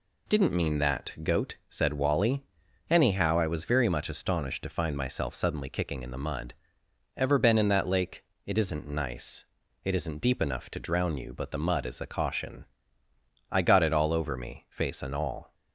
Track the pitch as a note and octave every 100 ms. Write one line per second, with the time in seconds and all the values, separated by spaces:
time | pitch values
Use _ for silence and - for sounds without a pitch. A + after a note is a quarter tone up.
0 | _ _ _ G#3+ G#3 F2 D#2+ D2 C#2+ C#2
1 | - - D#2+ E2+ B2+ - _ - D2+ D2
2 | C#2+ D#2 G#2+ C3+ _ _ _ _ _ E3+
3 | B2+ F#2+ D#2+ E2+ E2 D#2+ - B2 A#2 D#2+
4 | - D#2 - F2 C#2 - D2 - E2 C#2+
5 | C2+ - B1+ - F2+ D2+ C2+ - E2+ C#2
6 | B1 B1+ D2 C2 A#1 - _ _ _ _
7 | _ - C3 C#3 A#2 A2 G#2 G2 F2 F#2+
8 | F2+ - _ _ - G2+ G2 D2+ - D2
9 | C2 A#1+ - - - _ _ _ G2 F2+
10 | E2 D2+ B2 B2+ D2 B1+ - D2 - F2
11 | F2+ C#2+ A#1 A#1+ C#2 C#2+ E2 E2 A#1+ -
12 | - - D2+ - - G#2+ - _ _ _
13 | _ _ _ _ _ F#2+ F2+ F#2+ E2 D#2
14 | D#2 E2 D2+ C2 A#1 A#1+ _ - D2+ -
15 | C2+ C#2+ D2 A1 - _ _